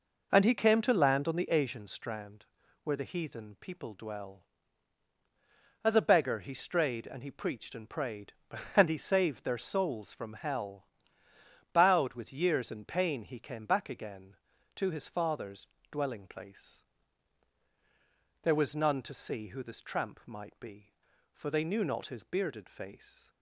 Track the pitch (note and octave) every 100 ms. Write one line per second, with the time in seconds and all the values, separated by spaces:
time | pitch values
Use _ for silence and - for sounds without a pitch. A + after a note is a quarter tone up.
0 | _ _ _ G3 G3 B3 A3 A3 A3 A3
1 | C#3 C#3 C#3+ D#3+ - D#3+ C3 A#2+ G2+ -
2 | - G#2+ G#2 G#2+ - _ _ _ - C#3
3 | C3 F3+ D#3 A#2 G#2+ G#2 - F3 B2+ G2
4 | A2 G#2 G2 G2 _ _ _ _ _ _
5 | _ _ _ _ _ _ _ _ A3 G#3+
6 | E3 F3+ C3+ A2 F#2 C3 - F3 D3 A#2
7 | - B2+ C3+ - F#3+ B2+ - A#2 A2 -
8 | C3 G#2 G2+ _ _ A2+ - - E3+ D#3+
9 | - F#3+ F3+ B2+ C3+ A#2+ - G3 F#3 A2+
10 | G2+ - A2+ G#2+ D#3 C3 G2+ G2+ _ _
11 | _ _ _ - - - _ E3+ F#3 F#3
12 | C3+ - A2 C3+ F3 D3 A#2 G#2+ G#2 F3+
13 | F3+ C3+ G#2 B2 - A#2 A2 F#3+ - A2+
14 | A2 G2 F#2+ - _ _ _ - F#3+ D#3
15 | - - E3 D3 G2+ G2 - _ _ D3
16 | C#3+ A2 F#2 F#2+ G2 F#2+ - - _ _
17 | _ _ _ _ _ _ _ _ _ _
18 | _ _ _ _ E3 D3+ C#3 D3+ D#3 C#3
19 | - C#3+ - B2 G#2+ C3 A#2+ A2 - E3+
20 | A2 G2 - G#2 G#2 _ A#2 G2+ G2+ _
21 | _ _ _ _ D3 D#3 D#3+ G#3+ E3+ A2+
22 | - A#2+ - F#3 F#3 A2+ - - G2 -
23 | - - - _